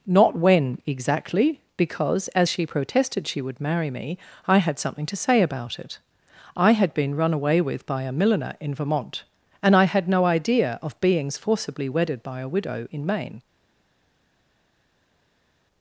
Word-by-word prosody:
Not 190 +4 +6
"when," 165 -8 +4
exactly; 155 - 0 0.2
because, 175 +1 -1
as 180 -2 +3
she 170 0 -1
protested 195 - -1
she 145 - -4
would 130 -1 -8
marry 155 +1 -2
me, 135 +6 -7 0.3
I 190 +1 +6
had 160 -7 +1
something 150 0 -5
to 200 - -5
say 240 +2 +3
about 130 -8 -3
it; - - -12 0.6
I 205 +6 +6
had 195 -8 +1
been 145 -1 -1
run 160 +1 +1
away 150 +3 +2
with 135 - -5
by 135 -2 -4
a 130 - -6
milliner 190 +1 +1
in 145 -2 -6
Vermont, 150 -3 -4 0.4
and 195 -1 +6
I 190 0 +8
had 190 0 0
no 185 -1 +3
idea 180 +8 +1
of 155 - -9
beings 165 -7 +1
forcibly 180 -10 -3
wedded 155 -5 -2
by 130 0 -9
a 130 - -8
widow 165 - -4
in 150 0 -7
Maine. 210 +1 -4
165 Hz, 165 wpm, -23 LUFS, 140-190 Hz, 0.6 s, I